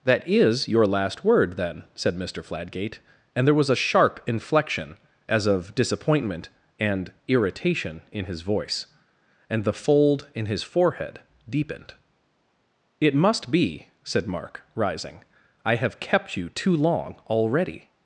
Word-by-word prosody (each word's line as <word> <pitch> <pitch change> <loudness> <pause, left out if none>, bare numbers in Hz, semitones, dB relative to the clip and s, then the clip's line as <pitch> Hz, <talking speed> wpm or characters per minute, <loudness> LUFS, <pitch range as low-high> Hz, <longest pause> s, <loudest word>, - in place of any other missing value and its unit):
'That 130 +4 +3
is 155 - +4
your 110 0 +5
last 95 - -1
word, 195 - +4
then?' 90 -3 -5
said - - -1
Mister 90 0 -7
Fladgate, - - -8 0.4
and 125 +1 +2
there 150 +1 +6
was 145 -2 +3
a 125 - +5
sharp - - +4
inflection 115 - -1 0.3
as 110 -1 +2
of 100 0 0
disappointment 110 - 0 0.3
and 100 -4 -1
irritation 130 - 0
in 105 -3 -6
his 85 -4 -8
voice, 100 +4 -2 0.6
and 110 -1 -1
the 105 0 +1
fold 145 +5 +3
in 110 -2 -5
his 105 -2 -2
forehead 175 -4 0 0.3
deepened. 145 +1 -5 1.1
'It 150 -2 +4
must 200 +11 +3
be,' 160 - +1
said - - -2
Mark, - - -8
rising, - - -4 0.4
'I - - +4
have - - -2
kept - - 0
you 85 -2 -6
too 185 - +1
long 160 +1 0
already.' 110 +11 0
115 Hz, 145 wpm, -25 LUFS, 100-150 Hz, 1.1 s, there